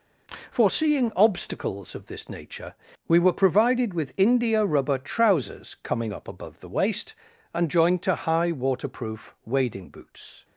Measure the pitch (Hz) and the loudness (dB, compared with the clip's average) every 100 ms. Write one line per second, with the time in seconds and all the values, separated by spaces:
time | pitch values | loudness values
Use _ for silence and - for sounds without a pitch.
0 | _ _ - - - - 208 - 311 294 | _ _ -18 -18 -8 2 2 4 0 2
1 | 233 - 214 175 - - 123 98 92 - | 0 4 4 2 -8 -4 -4 -4 -8 -12
2 | 101 95 - 92 78 - 87 - - - | -8 -10 -8 -10 -10 -12 -12 -12 -20 -20
3 | - 170 175 175 190 165 240 247 233 170 | 0 2 4 2 2 4 2 0 0 -2
4 | 143 - 214 247 233 220 202 147 131 135 | -6 2 2 4 2 0 2 2 2 -2
5 | - - 226 170 98 82 - - - 120 | -2 2 4 4 0 -12 -14 -16 -4 -2
6 | 113 90 - 87 85 - 87 113 208 - | 0 -4 -8 -8 -10 -10 -6 -2 -2 -2
7 | - - - _ _ 170 165 170 170 180 | -10 -18 -20 _ _ -2 2 4 4 2
8 | - 156 - 165 175 147 131 127 135 - | 0 -2 0 0 0 0 -2 -2 -4 -6
9 | 110 110 - _ - 135 127 101 82 - | -6 -6 -12 _ -2 0 0 -4 -12 -16
10 | - - - - _ | -18 -20 -20 -20 _